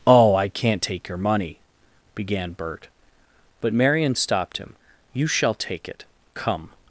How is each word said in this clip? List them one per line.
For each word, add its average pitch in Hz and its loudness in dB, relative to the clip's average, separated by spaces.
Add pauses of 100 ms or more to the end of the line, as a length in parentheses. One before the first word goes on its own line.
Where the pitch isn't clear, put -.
"Oh, 120 8
I 98 2
can't 107 -2
take - -8
your 90 -8
money," 98 -2 (560)
began 92 -6
Bert, 82 -10 (720)
but 113 -2
Marion 139 0
stopped - -4
him. - -14 (400)
"You 139 -2
shall 127 0
take - -8
it. - -16 (280)
Come!" - -6 (200)